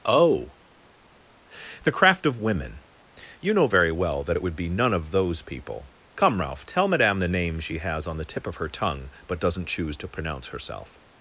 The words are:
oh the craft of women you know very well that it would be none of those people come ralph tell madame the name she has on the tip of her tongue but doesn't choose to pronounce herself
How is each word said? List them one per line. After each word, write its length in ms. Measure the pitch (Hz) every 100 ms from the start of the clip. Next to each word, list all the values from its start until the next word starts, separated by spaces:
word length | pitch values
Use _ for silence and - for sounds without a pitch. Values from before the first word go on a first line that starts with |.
oh 500 | - 127 170 85 62 - _ _ - _ _ _ _ _ _ - - -
the 80 | -
craft 340 | - 190 185
of 140 | 151 120
women 420 | 107 95 60 - - _ - - - -
you 140 | 180
know 140 | 208 135
very 240 | 95 85
well 320 | 82 87 71
that 140 | 76
it 100 | 82
would 120 | 90
be 140 | 80 85
none 240 | 92 123
of 180 | 92 78
those 300 | 95 92 80
people 480 | - 64 62 53 - _ _
come 240 | - - 101
ralph 280 | 71 67 -
tell 200 | 175 -
madame 320 | 156 110 98
the 100 | 90
name 300 | 90 85 80
she 200 | - 82
has 280 | 90 78 82
on 120 | 80
the 60 |
tip 220 | 78 - 104
of 100 | 82
her 120 | 78
tongue 400 | - 101 69 65 - -
but 140 | 87
doesn't 280 | 92 87 82
choose 280 | - 80 73
to 100 | 73
pronounce 400 | - 80 67 64
herself 500 | - - 50 - - - _